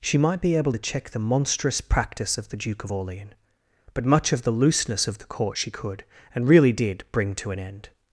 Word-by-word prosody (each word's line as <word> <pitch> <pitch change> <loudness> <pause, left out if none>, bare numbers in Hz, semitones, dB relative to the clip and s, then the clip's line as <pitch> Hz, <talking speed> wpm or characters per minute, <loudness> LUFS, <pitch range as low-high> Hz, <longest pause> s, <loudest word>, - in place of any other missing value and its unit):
She - - +2
might 165 +5 +2
be 175 -3 +2
able 150 -4 +1
to 115 - -4
check 120 +3 -5
the 120 - -6
monstrous 125 +5 0
practice - - -2
of 110 - -10
the - - -9
Duke 105 -1 -7
of 100 - -7
Orleans; 95 +2 -8 0.6
but 135 -3 -4
much 150 +4 +4
of 120 - 0
the 120 - +1
looseness 115 -4 +2
of 110 -2 -6
the - - -19
court - - -5
she - - -2
could, 100 -1 -9 0.3
and 125 +1 -2
really 155 -6 +9
did 105 -5 -3
bring 100 -4 -1
to 100 -1 -6
an 95 - -7
end. 100 +3 -14
115 Hz, 230 wpm, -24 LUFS, 100-135 Hz, 0.6 s, really